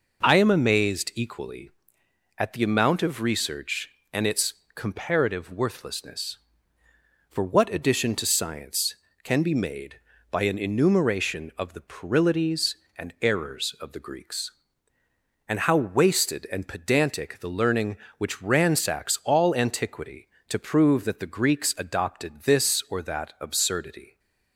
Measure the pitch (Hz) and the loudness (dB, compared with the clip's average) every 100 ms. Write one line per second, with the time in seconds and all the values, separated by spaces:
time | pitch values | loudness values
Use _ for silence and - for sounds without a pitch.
0 | _ _ 123 165 208 185 117 107 104 92 | _ _ 4 6 6 4 6 4 4 -2
1 | - - 117 - 65 64 69 _ _ _ | -6 -6 -6 -8 -10 -12 -16 _ _ _
2 | _ _ _ - 107 113 110 107 117 175 | _ _ _ -6 -4 0 2 4 4 2
3 | 170 120 117 104 - 71 69 - - _ | -2 0 -2 0 -2 -6 -6 -8 -8 _
4 | _ 101 107 - - - _ - 107 - | _ 0 0 0 -2 -6 _ -8 -6 -6
5 | - 170 120 92 82 92 123 - 69 - | -2 2 2 -2 -8 -4 -4 -4 -10 -10
6 | - - - - _ _ _ _ _ _ | -10 -10 -10 -12 _ _ _ _ _ _
7 | _ _ _ - 95 180 226 185 143 123 | _ _ _ -6 2 2 2 0 0 0
8 | 120 104 92 - 85 76 65 - - - | 0 -2 -2 -2 -2 -8 -8 -4 -4 -6
9 | _ _ - 131 165 143 85 69 69 - | _ _ -2 0 2 0 -2 -6 -12 -18
10 | _ _ _ 87 101 98 101 107 160 196 | _ _ _ 0 0 0 -2 2 4 4
11 | 135 98 - 85 80 - 92 87 - - | 2 0 -4 -6 -10 -8 -8 -10 -18 -14
12 | 87 135 170 165 160 160 - - _ - | 0 2 4 2 0 -2 -4 -6 _ -14
13 | 87 - 117 101 71 65 - - 78 73 | -14 -2 0 0 -4 -8 -10 -10 -14 -12
14 | 69 65 - - - _ _ _ _ _ | -12 -14 -12 -10 -10 _ _ _ _ _
15 | _ _ _ _ - 107 - 165 107 101 | _ _ _ _ -6 -2 2 2 2 4
16 | 127 - - 71 - 98 95 90 85 135 | 4 4 -2 -4 -6 -8 -8 -10 0 2
17 | 151 - 76 - 90 90 117 117 107 101 | 2 -2 -10 -10 -8 0 2 2 -2 -6
18 | - _ 104 - 95 135 170 156 - 73 | -16 _ -6 -4 0 2 4 2 0 -4
19 | - - - 147 175 135 120 - 113 - | -4 -4 2 4 4 2 0 -2 -6 -8
20 | - - _ _ _ - - 151 151 135 | -12 -14 _ _ _ -6 0 4 6 4
21 | 107 - 87 98 131 147 - - 90 92 | 0 -6 -10 0 0 2 -2 -4 -4 -2
22 | 92 - 85 76 - 143 - - - 95 | -2 -4 -14 -4 2 4 4 -2 -4 -6
23 | 85 78 76 - 78 - - 90 - - | -4 -6 -8 -12 -6 -2 -2 -2 -6 -16
24 | 65 _ _ _ _ | -20 _ _ _ _